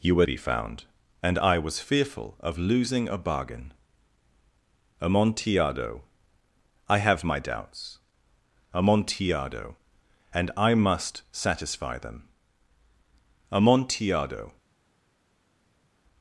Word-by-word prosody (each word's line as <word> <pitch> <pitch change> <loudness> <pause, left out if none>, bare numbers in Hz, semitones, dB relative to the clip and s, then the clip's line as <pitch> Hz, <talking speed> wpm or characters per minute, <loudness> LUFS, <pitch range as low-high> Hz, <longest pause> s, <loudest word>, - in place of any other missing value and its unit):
You 90 +1 +4
were 90 0 +7
be 70 -6 -2
found, - - -4 0.4
and 90 +1 +1
I 95 -2 +5
was 80 -1 -3
fearful 140 -1 -1
of 85 0 -5
losing 120 +5 +1
a 100 - -4
bargain." 70 -8 -6 1.3
"Amontillado!" 105 +3 +1 0.9
"I 105 - +5
have 100 -5 +3
my 80 -5 -1
doubts." 65 - -9 0.7
"Amontillado!" 90 -6 0 0.6
"And 90 0 -1
I 110 +3 +5
must 100 -6 +1
satisfy - - -3
them." - - -15 1.3
"Amontillado!" 110 - +2
95 Hz, 90 wpm, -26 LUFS, 85-110 Hz, 1.3 s, were